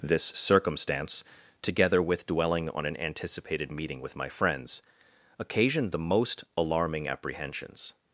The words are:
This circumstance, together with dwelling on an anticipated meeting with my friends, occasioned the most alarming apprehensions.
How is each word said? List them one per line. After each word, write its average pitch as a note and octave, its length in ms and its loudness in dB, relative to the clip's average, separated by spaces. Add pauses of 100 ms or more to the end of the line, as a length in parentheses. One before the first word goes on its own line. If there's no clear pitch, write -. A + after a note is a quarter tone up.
This D#2 220 4 (100)
circumstance, D2 880 2 (380)
together F#2 400 4
with E2+ 240 0
dwelling E2 440 2
on D2 160 -4
an E2 140 -4
anticipated D#2 720 -6
meeting D2 300 -6
with C2 160 -10
my C2+ 120 -6
friends, C2+ 540 0 (560)
occasioned B2 540 0
the D#2 80 -2
most F#2+ 460 0 (100)
alarming D#2+ 540 0
apprehensions. - 880 -8 (180)